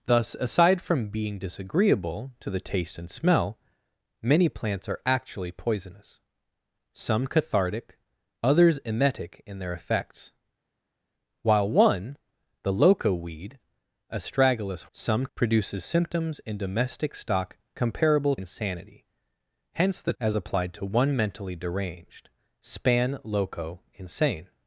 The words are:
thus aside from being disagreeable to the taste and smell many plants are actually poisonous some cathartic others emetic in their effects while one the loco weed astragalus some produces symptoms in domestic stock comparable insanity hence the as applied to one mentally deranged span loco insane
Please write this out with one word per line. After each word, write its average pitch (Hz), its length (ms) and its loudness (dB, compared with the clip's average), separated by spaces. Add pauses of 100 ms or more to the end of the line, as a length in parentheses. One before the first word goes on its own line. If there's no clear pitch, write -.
thus 120 300 2
aside 180 460 4
from 123 280 0
being 104 300 -4
disagreeable 101 1000 0
to - 100 -8
the 95 120 -2
taste - 360 -4
and 87 120 -10
smell 117 500 0 (640)
many 151 280 4
plants 101 400 -4
are 95 160 -4
actually 110 460 -2
poisonous 98 680 -6 (720)
some 120 340 -2
cathartic 104 720 -2 (440)
others 156 360 6
emetic 117 680 -2
in 98 140 -10
their 90 140 -4
effects - 580 -4 (1120)
while 107 280 4
one 135 460 2 (460)
the 98 100 0
loco 113 420 4
weed 85 460 -8 (500)
astragalus 110 840 0
some 120 420 -2
produces 110 500 0
symptoms 165 560 -2
in 107 180 -8
domestic 104 580 -4
stock - 420 -2 (160)
comparable 143 640 0
insanity - 680 -8 (680)
hence 185 280 0
the 127 180 -2
as 107 180 0
applied 90 380 -2
to - 120 -8
one 127 300 2
mentally 101 400 -2
deranged 87 760 -6 (280)
span 127 640 0
loco 90 580 -2 (120)
insane 92 560 -4 (180)